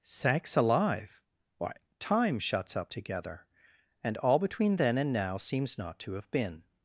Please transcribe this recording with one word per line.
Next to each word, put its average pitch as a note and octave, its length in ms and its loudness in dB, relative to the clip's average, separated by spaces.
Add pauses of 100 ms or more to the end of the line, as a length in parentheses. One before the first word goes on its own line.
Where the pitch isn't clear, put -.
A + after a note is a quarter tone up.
'Sakes - 540 0
alive! A#2 640 2 (360)
Why, - 160 -6 (260)
time G#3 400 2
shuts - 360 -2
up F#2 160 -4
together, E2+ 600 -8 (560)
and A2 140 -2
all C3 200 4
between G3+ 380 0
then B2+ 220 2
and C#3 140 0
now G2 260 -2
seems C3+ 400 -2
not E2+ 220 -8
to - 120 -8
have F#2+ 180 -8
been! F2+ 340 -4 (200)